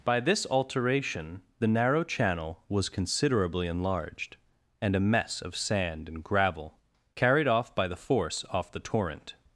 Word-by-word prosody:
By 120 0 +3
this 195 - +2
alteration 130 -9 -1 0.2
the 115 - +2
narrow 125 +8 +4
channel 85 - -2
was 100 -1 0
considerably 90 - +1
enlarged, 90 +2 -4 0.4
and 100 -3 +1
a - - +3
mess 105 +4 +1
of 90 -1 -10
sand 85 -6 -2
and 80 0 -11
gravel 90 -5 0 0.4
carried 135 +4 +5
off 115 0 +2
by 95 - +1
the 90 - -7
force - - -1
off - - -3
the - - -8
torrent. - - -4
100 Hz, 150 wpm, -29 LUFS, 90-125 Hz, 0.4 s, carried